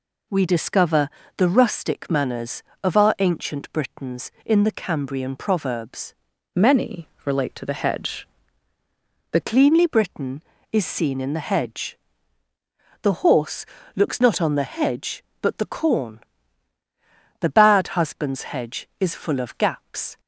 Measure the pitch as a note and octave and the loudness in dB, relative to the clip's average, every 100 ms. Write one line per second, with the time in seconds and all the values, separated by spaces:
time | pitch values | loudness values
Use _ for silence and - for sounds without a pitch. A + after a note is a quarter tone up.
0 | _ _ _ G3 F3+ F3 - G3+ E3+ D#3 | _ _ _ -2 2 0 0 2 4 2
1 | C#3+ - - - F3 G3+ A#3+ - - - | 0 -6 -20 0 2 4 2 0 -6 -6
2 | - D#3 C3+ A#2+ A#2 - _ _ F#3 F#3+ | -2 -2 0 -4 -6 -10 _ _ 0 2
3 | G#3 - F#3+ E3+ - C#3+ - D#3+ C3+ - | 2 2 0 0 -6 -8 -6 -6 -6 -8
4 | C3 B2 - _ - G#3 G#3 - - D3+ | -8 -8 -12 _ 0 2 2 -2 -4 -4
5 | C#3 C3+ C3 C3 - F3+ C3+ A#2+ A2+ - | -2 -4 -4 -6 -2 -2 0 -4 -6 -14
6 | - _ _ _ _ - G#3+ C#4 - - | -16 _ _ _ _ 2 4 4 0 -10
7 | - _ - C#3 C3 - - C#3 C#3 - | -14 _ -4 -2 -4 -6 -8 -2 -2 -2
8 | - - - _ _ _ _ _ _ _ | -8 -12 -16 _ _ _ _ _ _ _
9 | _ _ _ E3+ - A#3 C#4+ E4 F4 A3+ | _ _ _ -4 0 4 4 4 4 2
10 | G#3 - C3 C#3 _ _ _ A3 - - | -2 -6 -8 -8 _ _ _ -2 -2 -4
11 | D3+ C3 C3 D#3 - F#3 A#2+ - - - | -2 -2 -2 -4 -2 -2 -2 -8 -12 -12
12 | _ _ _ _ _ _ _ _ _ _ | _ _ _ _ _ _ _ _ _ _
13 | G#3 F3+ F4 F3 D3+ - - - - - | 0 2 4 4 2 -10 -16 -20 -14 -2
14 | C3 - A#3+ F3 D#3+ D3 C3+ - B3 B2 | -2 4 2 4 0 0 -2 -2 -2 -2
15 | - - _ _ G3+ - - - D#4+ G3 | -8 -12 _ _ -4 -2 -8 -2 0 0
16 | A#2 A2 _ _ _ _ _ _ _ _ | -2 -12 _ _ _ _ _ _ _ _
17 | _ _ _ _ D#3 G#3+ G#3+ G3+ F3+ - | _ _ _ _ 2 6 8 6 2 -2
18 | D#3+ - C#3 C3+ - C#3+ A#2+ - - _ | -2 -2 -6 -6 -6 -8 -8 -10 -14 _
19 | F3+ - - C3+ B2 - F#3+ C3 _ - | -4 -4 -4 -4 -4 -2 -2 -2 _ -12
20 | - - | -12 -14